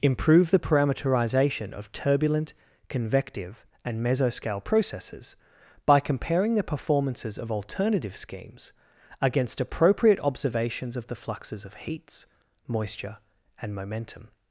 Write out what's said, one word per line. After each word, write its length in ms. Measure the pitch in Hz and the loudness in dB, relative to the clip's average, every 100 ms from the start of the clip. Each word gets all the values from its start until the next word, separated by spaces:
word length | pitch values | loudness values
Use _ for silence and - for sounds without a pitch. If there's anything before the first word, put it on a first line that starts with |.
Improve 480 | 143 123 - 165 175 | 2 2 6 6 8
the 80 | 190 | 2
parameterization 1160 | - 147 143 135 139 127 117 131 139 - 101 | 4 4 4 0 0 2 2 2 2 0 -8
of 180 | - - | -10 -10
turbulent, 640 | - 143 143 151 151 156 - _ _ _ | -4 0 2 2 0 -2 -10 _ _ _
convective, 760 | 131 113 135 - 107 90 110 _ _ | -4 2 0 0 -8 -8 -12 _ _
and 180 | 123 113 | -6 -2
mesoscale 600 | 120 127 127 - 117 101 | 0 2 0 0 -4 -6
processes 720 | - 220 - 92 - 71 - - _ _ - - | 2 2 2 -4 -8 -10 -14 -18 _ _ -20 -4
by 140 | - 143 | 4 4
comparing 560 | - 135 - 170 214 | 4 -4 0 0 2
the 80 | 226 | 0
performances 760 | - 147 - 143 139 123 110 107 | -2 -6 0 0 0 -4 -6 -6
of 140 | 113 | -4
alternative 680 | 107 101 - 208 208 110 - | -4 -4 -2 0 0 -2 -8
schemes 560 | - 92 87 - - _ _ _ _ - | -10 -12 -14 -12 -12 _ _ _ _ -2
against 400 | 135 135 123 - | 0 2 0 -2
appropriate 580 | - - 170 - 226 202 | -6 4 4 6 4 4
observations 760 | 143 131 135 117 117 - 123 123 | 0 0 -2 0 -2 -4 -6 -8
of 80 | |
the 100 | 110 | -8
fluxes 500 | - - 107 - 104 | -8 -8 -8 -8 -10
of 100 | 101 | -12
heats, 500 | - - 160 - - - _ _ _ - | -12 -8 -8 -8 -10 -10 _ _ _ -6
moisture, 500 | 113 104 - 101 104 _ _ _ - | -4 -2 -4 -8 -12 _ _ _ -10
and 140 | 107 | -8
momentum. 540 | 98 98 110 113 87 - _ _ | -6 -6 -6 -8 -14 -18 _ _